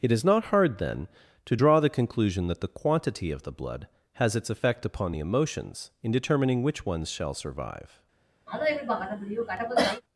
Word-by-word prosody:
It 125 - +2
is 115 -2 +3
not 215 +3 +6
hard, 185 - +4
then, - - -4 0.4
to 125 - +1
draw 150 +6 +7
the 150 -1 +4
conclusion 105 -8 0
that 85 - -3
the - - -4
quantity 150 - -1
of 75 - -8
the - - -10
blood - - -9 0.3
has 115 -1 +1
its 115 - -3
effect 120 +1 0
upon 100 -4 -3
the 80 -2 -5
emotions 100 - -2
in 115 - -2
determining 130 -1 +2
which 150 +2 -2
ones 80 -2 -3
shall - - -4
survive. - - -10
120 Hz, 160 wpm, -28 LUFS, 100-150 Hz, 0.4 s, draw